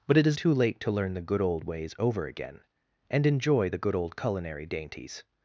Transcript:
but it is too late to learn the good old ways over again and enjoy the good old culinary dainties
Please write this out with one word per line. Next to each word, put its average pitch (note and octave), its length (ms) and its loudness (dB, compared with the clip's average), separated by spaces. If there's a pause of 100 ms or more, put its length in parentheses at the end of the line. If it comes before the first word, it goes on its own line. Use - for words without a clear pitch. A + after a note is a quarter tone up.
but C#3+ 100 6
it D#3 100 6
is D3+ 120 2
too E3 160 2
late B2+ 280 2
to - 100 -2
learn G2 240 0
the F2+ 60 -4
good G2 200 0
old F2 240 0
ways D#2+ 340 -8
over G#2+ 280 0
again C2+ 340 -10 (480)
and C#3+ 160 0
enjoy C#3 460 2
the F2 100 -2
good G2 160 0
old F2 220 -2
culinary E2+ 500 -4
dainties D2+ 580 -10 (200)